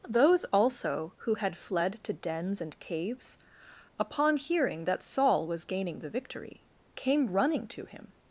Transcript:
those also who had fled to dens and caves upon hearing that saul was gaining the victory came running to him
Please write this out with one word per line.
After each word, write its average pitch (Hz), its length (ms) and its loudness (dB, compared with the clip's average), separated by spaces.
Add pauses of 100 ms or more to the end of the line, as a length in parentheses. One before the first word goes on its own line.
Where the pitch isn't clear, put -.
those 277 380 6
also 175 720 0
who 220 160 0
had 190 200 -2
fled 190 480 -2
to 202 100 -4
dens 170 480 -4
and 160 180 -8
caves 190 580 -6 (640)
upon 294 380 2
hearing 214 480 0
that 180 180 -2
saul 202 440 2
was 170 180 -4
gaining 185 340 -4
the 156 100 -8
victory - 560 -8 (300)
came 277 360 2
running 220 360 2
to - 180 -10
him - 300 -18 (160)